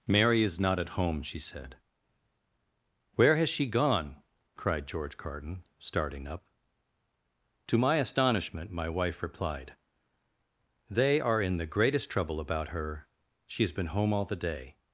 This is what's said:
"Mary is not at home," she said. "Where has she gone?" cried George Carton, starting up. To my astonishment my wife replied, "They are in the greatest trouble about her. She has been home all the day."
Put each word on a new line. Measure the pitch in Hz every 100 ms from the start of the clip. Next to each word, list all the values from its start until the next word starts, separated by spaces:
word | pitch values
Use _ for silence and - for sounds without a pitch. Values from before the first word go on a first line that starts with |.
| -
"Mary | 101 113 117
is | 107 85
not | 95 90
at | 87
home," | - 87 78
she | 71 78
said. | - 71 67 - _ _ _ _ _ _ _ _ _ _ _ _ _
"Where | - 127
has | 156 160
she | - 135
gone?" | 110 143 98 76 69 _ _ _
cried | - - 78 71
George | 82 73
Carton, | - 76 71 76 92 - _
starting | - 87 76 69 69
up. | 85 _ _ _ _ _ _ _ _ _ _ _ _ -
To | 113
my | 127 156
astonishment | 127 - 131 107 - 85 87
my | 87 82
wife | 87 90 87
replied, | 85 - 87 71 65 - _ _ _ _ _ _ _ _ _ _ _
"They | 101 135 151
are | 127 110
in | 95 87
the | 80
greatest | 101 117 139 -
trouble | - 80 78
about | 73 80 78
her. | 85 78 76 - _ _ _ _
She | -
has | 101
been | - 82
home | 95 107
all | 104 101
the | 95
day." | 85 73 65 _ _